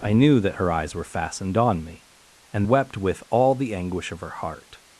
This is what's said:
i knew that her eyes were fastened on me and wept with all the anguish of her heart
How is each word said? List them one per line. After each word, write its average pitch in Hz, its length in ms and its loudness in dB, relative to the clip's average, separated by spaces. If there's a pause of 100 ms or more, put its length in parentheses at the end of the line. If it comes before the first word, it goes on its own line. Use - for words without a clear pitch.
i 104 100 0
knew 131 260 6
that 98 160 0
her 90 160 0
eyes 78 240 -2
were 82 80 -4
fastened 90 540 -4
on 110 260 2
me 80 240 -18 (440)
and 101 140 0
wept 131 360 0
with 95 320 -2
all 127 260 4
the 123 180 -4
anguish 90 380 -6
of 85 80 -10
her 82 220 -12
heart - 400 -12 (180)